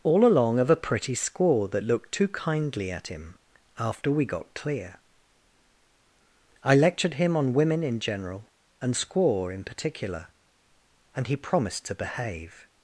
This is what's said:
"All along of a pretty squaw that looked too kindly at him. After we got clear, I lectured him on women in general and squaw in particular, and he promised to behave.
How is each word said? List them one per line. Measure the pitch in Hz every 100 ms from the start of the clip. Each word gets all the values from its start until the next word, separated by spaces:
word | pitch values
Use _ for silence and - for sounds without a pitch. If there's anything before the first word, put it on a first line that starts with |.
"All | 160 175
along | 240 165 117 120
of | 127
a |
pretty | 160 - 117 -
squaw | 120 - - 180 120 98
that | 104
looked | 107 120 -
too | - 202
kindly | - - 156 151 107 95
at | 87 -
him. | 80 80 90 _ _ _ -
After | 113 - 147
we | 147
got | 139 85 -
clear, | - 147 139 87 - _ _ _ _ _ _ _ _ _ _ _ _ _ _ _ _
I | 131
lectured | 139 165 175 180
him | 139 175 160
on | 135
women | 127 156 160
in | 156 117
general | - 101 92 95 - _ _ _
and | 127
squaw | 120 - 185 175 98 90
in | 95
particular, | 95 - 160 - 101 82 85 _ _ _ _ _ _ _ _
and | - 123
he | 139
promised | - 180 101 -
to | -
behave. | 120 98 - 117 85 82 - - _